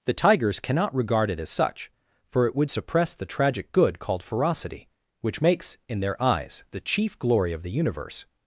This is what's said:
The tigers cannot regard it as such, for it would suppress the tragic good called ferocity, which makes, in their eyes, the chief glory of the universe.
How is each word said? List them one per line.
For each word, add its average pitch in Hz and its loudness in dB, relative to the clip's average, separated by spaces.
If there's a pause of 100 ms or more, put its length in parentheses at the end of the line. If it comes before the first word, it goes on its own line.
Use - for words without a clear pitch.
The 123 2
tigers 139 4
cannot 160 0
regard 110 2
it 85 -4
as 80 -2
such, - 0 (380)
for 123 4
it 117 -2
would 143 0
suppress - 0
the 95 -8
tragic 131 -2
good 123 2
called 92 -6
ferocity, - -4 (340)
which 110 -4
makes, 175 0 (100)
in 107 -4
their 98 -2
eyes, 101 -2
the 95 -8
chief - -4
glory 104 2
of 82 -8
the 90 -6
universe. 107 -4 (200)